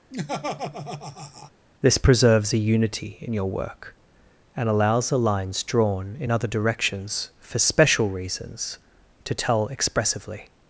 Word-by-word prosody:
This - - +6
preserves 115 -4 +5
a 115 - +2
unity 110 -1 -1
in 115 - -7
your 95 -3 -3
work, - - -9 0.6
and 115 - -2
allows 110 +3 +2
the 135 - +1
lines 100 -5 -1
drawn 100 -2 -1
in 120 - -5
other 115 0 -1
directions 110 -2 -2
for - - -8
special 120 -9 +5
reasons 95 0 -7 0.4
to - - -5
tell 110 -2 0
expressively. 135 - -2
110 Hz, 120 wpm, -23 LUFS, 100-115 Hz, 0.6 s, This